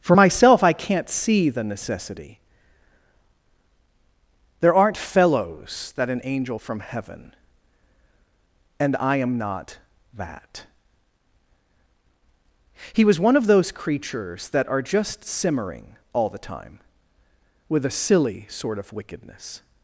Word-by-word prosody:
For 175 - +5
myself 200 +5 +8
I 175 -2 +6
can't 180 0 -4
see 205 -9 +2
the 120 -3 -5
necessity. 100 -2 -9 2.2
There 170 +1 +5
aren't 195 +2 +4
fellows 150 - 0
that 125 0 -2
an 125 -1 -4
angel 130 -3 -5
from 110 0 -9
heaven 95 - -13 1.5
And 140 -2 0
I 135 +1 0
am 125 -2 -2
not 100 -4 -8 0.4
that. - - -14 2.3
He 220 - +4
was 205 -5 +4
one 235 +7 +5
of 240 - +2
those 195 -3 +4
creatures 105 - -7
that 135 -3 -1
are 135 0 -2
just 205 +9 -3
simmering - - -4 0.2
all - - 0
the - - -15
time - - -16 0.9
with 155 -3 -1
a 140 - -2
silly 150 - +1
sort 110 -2 -7
of 100 +1 -13
wickedness. 105 -2 -14
140 Hz, 120 wpm, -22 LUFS, 120-190 Hz, 2.3 s, myself